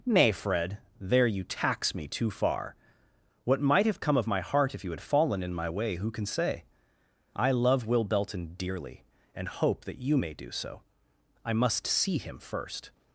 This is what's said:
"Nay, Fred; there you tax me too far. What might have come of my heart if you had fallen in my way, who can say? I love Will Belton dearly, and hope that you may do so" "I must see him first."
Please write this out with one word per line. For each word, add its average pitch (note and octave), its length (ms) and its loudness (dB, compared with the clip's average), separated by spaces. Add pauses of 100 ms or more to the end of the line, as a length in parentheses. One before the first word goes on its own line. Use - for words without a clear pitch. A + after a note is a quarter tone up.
"Nay, E3+ 260 6
Fred; F#2+ 480 0 (200)
there A#2+ 280 4
you G2 160 0
tax - 500 -2
me D#2+ 140 -4
too A2 240 0
far. B1+ 440 -2 (680)
What C3 180 2
might D3 240 4
have A3 140 0
come D3 180 2
of A2 120 2
my G2 140 0
heart C#3 340 0
if F#2 100 -8
you F2 60 -2
had D#2 100 -4
fallen C#3 420 0
in F2+ 100 -4
my E2+ 160 -2
way, F#2+ 280 -2
who G#2 160 -4
can G#2+ 140 -4
say? - 400 -4 (720)
I B2+ 160 2
love B2 340 2
Will A2+ 180 2
Belton F#2+ 520 -2
dearly, F2+ 480 -6 (300)
and F#2 140 -6
hope - 380 0
that G2 120 -8
you C3+ 200 0
may E2+ 180 0
do A#1+ 180 -12
so" - 300 -10 (640)
"I A2+ 100 -2
must A2+ 320 0
see - 320 -2
him C#2+ 200 -8
first." - 540 -8 (240)